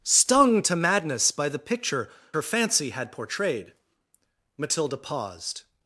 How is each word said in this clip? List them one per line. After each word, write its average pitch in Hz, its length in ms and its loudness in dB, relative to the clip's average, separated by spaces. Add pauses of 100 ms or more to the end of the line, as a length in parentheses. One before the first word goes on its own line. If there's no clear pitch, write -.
Stung 247 600 6
to 180 120 2
madness 170 540 2
by 147 180 -2
the 143 120 -4
picture 147 500 -4 (220)
her 156 100 -2
fancy 220 480 0
had 120 220 -8
portrayed, 123 640 -4 (840)
Matilda 143 400 -2
paused. 104 680 -8 (220)